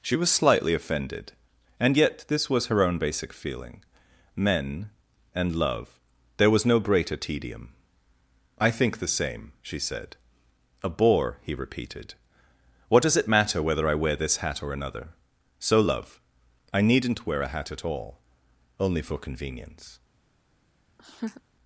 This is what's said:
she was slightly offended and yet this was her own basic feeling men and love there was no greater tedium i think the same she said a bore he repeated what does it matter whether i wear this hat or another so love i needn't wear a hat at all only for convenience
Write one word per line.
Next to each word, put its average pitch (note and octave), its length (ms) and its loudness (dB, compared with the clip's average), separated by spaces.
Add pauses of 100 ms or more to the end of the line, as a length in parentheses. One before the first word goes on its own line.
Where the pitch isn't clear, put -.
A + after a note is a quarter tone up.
she - 140 -2
was E3+ 160 0
slightly A#2 420 4
offended D2 580 -4 (480)
and B2+ 160 2
yet - 320 2
this D3 220 -2
was B2 180 0
her G#2 160 4
own F2+ 140 2
basic D2+ 340 -4
feeling B1 500 -10 (540)
men F2 540 -2 (440)
and F2+ 220 -2
love C2 400 -2 (420)
there G#2 120 6
was G#2+ 160 4
no A#2+ 140 4
greater F#2+ 380 0
tedium A#1+ 520 -8 (880)
i A2+ 120 2
think A2+ 280 0
the F2 80 -4
same A1+ 540 -4
she - 180 -10
said - 380 -8 (680)
a G2 60 -4
bore E2 540 2
he D#2 100 -6
repeated - 640 -12 (720)
what B2 160 6
does D#3 140 2
it - 100 0
matter G#2+ 340 2
whether D#2 260 0
i D2+ 140 0
wear D#2 140 0
this D#2 220 -2
hat D#2 260 -6
or C#2+ 100 -6
another C#2 360 -8 (500)
so A2 200 4
love D2+ 420 -2 (520)
i G2 80 2
needn't A#2+ 460 2
wear C#2+ 160 -2
a C2 40 -4
hat D#2 240 -8
at D2 140 -10
all B1 360 -6 (580)
only F2+ 240 0
for D2 160 -6
convenience C2 800 -12 (1700)